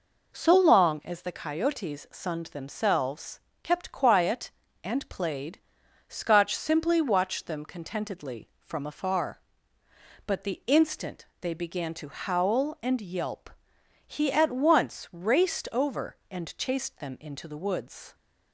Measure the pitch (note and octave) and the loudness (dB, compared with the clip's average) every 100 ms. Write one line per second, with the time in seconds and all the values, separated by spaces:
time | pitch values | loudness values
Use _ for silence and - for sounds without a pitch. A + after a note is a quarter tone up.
0 | _ _ _ - - F#4 F4+ G#3+ E3+ D3+ | _ _ _ -2 4 6 8 8 6 2
1 | - E3+ F#3 - D#3+ D3 B3 D4 E3+ C#3+ | -6 -8 -8 -8 -8 -2 -2 -2 -8 -8
2 | - - F#3 E3+ E3 C#3+ C3 - G#3+ E3 | -12 -8 -6 -6 -6 -10 -10 -2 2 2
3 | C3 D3 - - _ _ - F4 - - | 0 -4 -14 -18 _ _ -2 -2 -2 2
4 | C4 G3 F3 A#3+ - _ _ _ F3+ C4 | 4 6 4 -2 -8 _ _ _ -4 -4
5 | - - E3+ C#3 C#3+ - _ _ _ _ | -6 -6 -4 -4 -8 -12 _ _ _ _
6 | _ - - G#3 G3+ - - D#4+ D#4+ E4+ | _ -10 4 4 4 -2 2 2 4 2
7 | C#4+ F#3+ F#3 - - D3+ D3+ F3 D#3+ G#3+ | 4 2 0 -6 -6 -8 -8 -12 -6 -6
8 | G#3 F#3+ C3+ A#2 - _ _ D#3 C#3+ - | -6 -8 -8 -8 -12 _ _ -6 -6 -6
9 | F#3 F#3+ C3 - _ _ _ _ _ _ | -2 0 -2 -8 _ _ _ _ _ _
10 | - - - G3 G3+ - - D4 D#4 - | -20 -14 -4 -2 -2 -6 4 4 4 0
11 | D3+ - - _ F3 E3 E3+ F3+ E3 E3 | -8 -10 -20 _ -6 -4 -4 -4 -4 -6
12 | C#3+ - - F3+ F#3 A#3 D4 - A3+ B3 | -10 -10 -2 2 2 2 0 -4 -2 -2
13 | F#3+ F3+ C#3+ - - - _ _ _ _ | -2 -4 -4 -6 -14 -20 _ _ _ _
14 | _ - D4+ C#4 D#4+ B3+ D4+ D4 C3+ - | _ -2 0 2 2 2 4 4 4 -8
15 | - E3+ F#3+ C#4+ F#4 - - A#3 C#4+ F3+ | -14 -6 0 2 2 -2 -6 -2 -2 -4
16 | G#2 - _ F3+ E3 - - F3 - _ | -8 -12 _ -8 -8 -6 -4 -2 -4 _
17 | C#3 C3 D3+ C#3+ D3+ D3+ G3 E3+ A#2+ - | -10 -10 -10 -12 -10 -6 -2 -2 -6 -18
18 | - _ _ _ _ | -20 _ _ _ _